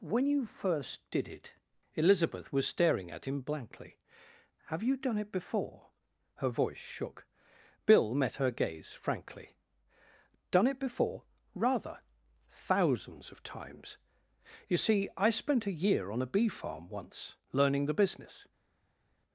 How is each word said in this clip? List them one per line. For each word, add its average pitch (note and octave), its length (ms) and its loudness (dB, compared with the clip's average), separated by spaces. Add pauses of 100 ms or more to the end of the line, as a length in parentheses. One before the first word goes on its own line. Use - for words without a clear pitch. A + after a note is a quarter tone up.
'When G#3+ 240 0
you C#4+ 220 0
first - 640 -4
did - 160 0
it?' - 260 -14 (400)
Elizabeth D#3+ 580 2
was C3+ 160 2
staring A2 460 0
at E2 140 -10
him C3+ 180 -4
blankly. C3+ 560 -10 (720)
'Have F3 160 -4
you C4 120 2
done B3 220 -2
it G#3 140 -4
before?' E3 580 -4 (460)
Her C3 140 0
voice A#2 280 0
shook. - 480 -10 (640)
Bill B2+ 260 6
met C#3 220 0
her C3 160 2
gaze E2 420 -4
frankly. - 640 -6 (960)
'Done G3 160 6
it C4+ 120 0
before? G#2+ 440 -2 (320)
Rather! A#3 460 -2 (460)
Thousands C3+ 840 0
of - 120 -20
times. - 540 -12 (720)
You F3 80 2
see, G3+ 400 2
I G#3 140 4
spent B3+ 360 0
a G3+ 60 0
year D3 400 0
on A#2+ 100 -2
a B2+ 80 -2
bee G#3+ 200 2
farm E2 400 -8
once, - 480 -12 (160)
learning C#3 320 2
the D3 100 -2
business.' - 500 -2 (880)